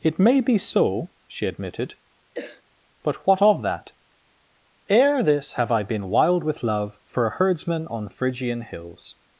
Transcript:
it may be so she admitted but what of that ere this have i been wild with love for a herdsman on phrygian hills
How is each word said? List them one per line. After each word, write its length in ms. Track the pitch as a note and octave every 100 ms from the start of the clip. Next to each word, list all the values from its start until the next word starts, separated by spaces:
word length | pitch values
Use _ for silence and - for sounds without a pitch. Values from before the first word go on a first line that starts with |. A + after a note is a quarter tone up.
it 140 | D#3+ D#3
may 240 | G3+ C4+
be 160 | C4 A3+
so 540 | - G3+ A#2+ G2 E3+ _ _
she 180 | -
admitted 500 | G2 F#2 F#2+ - B2+ - _ _ _ - - - _ _ _ _
but 240 | D3+ - -
what 160 | F#3+
of 220 | G#3+ E3+
that 300 | G#2+ F2 - _ _ _ _ _ _ _ _ _ -
ere 360 | G#3 C#4+ C#4+
this 300 | E3 D3 -
have 180 | - A2+
i 100 | A#2
been 260 | G#2 G#2+ G2
wild 360 | A2 D#3+ F3+
with 180 | D3+ C#3+
love 380 | A#2 G#2+ G#2 _
for 220 | _ - A2+
a 120 | -
herdsman 500 | F#3+ E3+ - E3 D#3+
on 200 | A2+ G#2
phrygian 520 | - C3 B2+ B2 A#2+
hills 540 | A2 E2+ E2+ - - - _